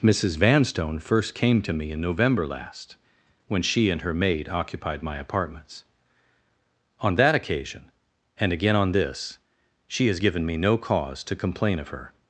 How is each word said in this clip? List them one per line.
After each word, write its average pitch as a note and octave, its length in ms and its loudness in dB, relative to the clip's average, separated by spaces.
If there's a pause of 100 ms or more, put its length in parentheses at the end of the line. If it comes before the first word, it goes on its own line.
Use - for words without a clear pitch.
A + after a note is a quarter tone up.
"Missus G#2 300 4
Vanstone F2+ 640 2
first A2 380 0
came A#2+ 260 4
to F2+ 120 -4
me D#2 180 -4
in D#2 100 -6
November F2+ 460 0
last, - 480 -12 (520)
when F#2+ 140 0
she G#2 300 2
and D#2+ 100 -2
her E2+ 140 -4
maid E2+ 340 0
occupied E2+ 540 -6
my D2+ 140 -8
apartments. D#2 680 -6 (1160)
On F#2+ 160 2
that D3 180 4
occasion, - 560 -6 (480)
and G2 120 2
again G2 240 2
on F#2+ 180 2
this, D#2+ 440 -2 (520)
she - 180 0
has F2+ 140 0
given F2 260 2
me E2 100 -2
no G2 220 2
cause C#2+ 460 -2
to - 120 -6
complain F#2+ 440 -2
of D2 100 -8
her. B1+ 240 -12 (180)